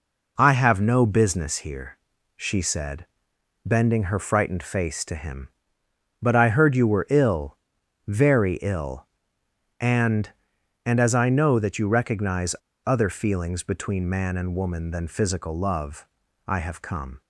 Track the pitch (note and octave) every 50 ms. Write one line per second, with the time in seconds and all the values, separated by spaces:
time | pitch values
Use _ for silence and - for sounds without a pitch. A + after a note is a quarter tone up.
0 | _ _ _ _ _ _ _ - C3 C#3+ C3+ B2 C3 A#2+ A2 F#2+ G2+ A2 B2 B2+
1 | B2 A2 F2+ A2+ A2+ G2 E2+ F#2 D#2 D2+ - - - D#2 C#2 C2 C2 C2+ - _
2 | _ _ _ _ _ _ _ _ - - - G2 E2+ - - E2+ D2 C#2+ C#2+ D#2
3 | - _ _ _ _ _ _ _ _ _ _ _ _ G2 A#2 A2+ A#2 A#2 A2+ A2
4 | G2+ F2 G#2 F#2+ - - A2 G#2+ G2 - F#2 F2 - - - G2 F2 D#2+ - -
5 | - - F2 D2+ D2 D#2 C2+ C2+ C2+ - _ _ _ _ _ _ _ _ _ _
6 | _ _ _ _ - A#2+ A#2 A#2+ A#2 A#2 G2+ C#3+ D#3 D3+ B2+ B2+ A#2+ A2 G#2 G2
7 | - _ C3+ D3 C#3 A2+ F#2 D#2 D2 C#2+ _ _ _ _ _ _ _ _ _ _
8 | _ - G2+ G#2+ C#3 D3 C#3 A#2+ G2+ F#2 F2 - - G2+ G2 E2 D2 C#2 B1+ B1+
9 | _ _ _ _ _ _ _ _ _ _ _ _ _ _ _ _ A#2+ B2 B2 A#2+
10 | A#2 A2+ A2 G#2+ G#2 - _ _ _ _ _ _ _ _ _ _ _ A#2+ A#2+ A#2+
11 | A#2+ A#2 A#2+ B2 A#2+ B2+ B2+ C#3 D#3 D3+ B2+ A2+ G#2 G2+ - - G#2+ G2 A2 A#2+
12 | A#2+ - A#2 G2 G#2 G2 F2+ F2+ F2 F2 - - _ _ _ _ _ - C3 A2+
13 | A2 F#2 - - - G#2+ G2 F2+ E2+ E2+ F2+ F2+ - - G2 - - - G2+ F#2+
14 | F2+ F2 F#2+ F#2+ F#2+ F#2 F#2 F2+ F2+ F2+ F2+ F2+ F#2+ F2+ E2+ E2 E2 E2 E2+ E2+
15 | E2+ D#2 - - A2 F2+ F#2 E2+ - E2+ D#2 E2+ F#2+ G2 F2+ D#2 D2+ D2 D2 -
16 | - _ _ _ _ _ _ _ _ - F#2+ F2+ D#2+ F2 E2 - - - G2 D2+
17 | C2+ C2 B1+ - _